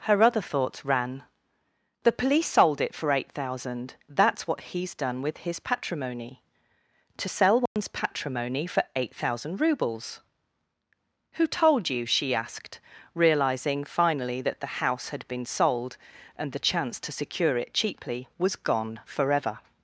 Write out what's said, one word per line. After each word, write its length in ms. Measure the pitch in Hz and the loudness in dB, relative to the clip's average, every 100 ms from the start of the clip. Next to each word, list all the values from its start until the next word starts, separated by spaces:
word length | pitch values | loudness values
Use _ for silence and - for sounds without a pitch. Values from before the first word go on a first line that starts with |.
Her 180 | - 202 | 4 6
other 180 | 226 226 | 6 4
thoughts 420 | - 139 127 - | -2 0 0 -4
ran: 420 | 135 131 123 131 - _ _ _ _ _ _ _ | 0 0 0 -8 -14 _ _ _ _ _ _ _
"The 100 | 233 | 0
police 360 | - 262 302 330 | 2 0 2 2
sold 340 | - 170 143 | 4 4 4
it 140 | 135 | -2
for 160 | - 151 | -2 0
eight 200 | 139 - | 0 -2
thousand. 680 | - 131 127 135 123 127 - _ | -6 -4 -4 -4 -6 -8 -12 _
That's 380 | 143 220 - - | 4 4 2 -4
what 140 | - | -4
he's 340 | - 180 180 | -4 -6 -6
done 260 | - 131 123 | -4 -4 -2
with 160 | 143 - | -4 -4
his 220 | 175 170 | -8 -6
patrimony. 840 | - - - 160 127 120 117 131 _ _ _ _ _ _ _ - | -4 -4 -2 -4 -4 -6 -10 -14 _ _ _ _ _ _ _ -10
To 120 | 190 | -8
sell 320 | - 190 240 | 2 4 4
one's 300 | 247 208 - | 2 -4 -6
patrimony 760 | - - - 143 127 120 131 175 | -6 -6 -4 -6 -4 -2 -4 -2
for 180 | - - 131 | -2 0 -4
eight 180 | 127 | -4
thousand 460 | - 139 120 151 196 | -2 -2 -2 -6 0
rubles!" 600 | 320 302 123 113 - - _ _ _ _ _ _ _ _ _ _ _ | 0 2 -2 -4 -10 -16 _ _ _ _ _ _ _ _ _ _ _
"Who 140 | - 320 | 0 0
told 420 | - 320 277 170 | 6 4 6 0
you?" 160 | 123 117 | -4 -2
she 280 | - 135 | -2 0
asked, 460 | 117 113 - - - - - - | -2 -2 -12 -16 -20 -20 -20 -12
realizing 720 | 165 165 151 135 131 147 143 | 4 4 6 2 2 -2 -2
finally 560 | 139 - 170 151 127 123 | -2 2 2 2 -2 -2
that 220 | 127 - | -2 -4
the 180 | - - | -8 -2
house 300 | 143 127 - | -2 -2 -6
had 180 | 139 - | -10 -6
been 160 | 123 | -8
sold 540 | 120 - 165 120 127 - - - - - | -6 2 2 2 -4 -12 -20 -20 -20 -8
and 160 | 151 | -6
the 120 | 131 - | -2 0
chance 320 | 175 135 110 | 0 -2 -6
to 100 | - | -10
secure 460 | - 147 - 165 123 | -8 -8 0 0 0
it 160 | - | -2
cheaply 560 | - 214 - - 123 131 - | -2 -2 -4 -6 -6 -8 -2
was 180 | 185 - | -2 0
gone 460 | - 117 110 110 | 0 0 0 -8
forever. 560 | - - 135 143 117 107 _ _ | -8 -2 2 2 0 -6 _ _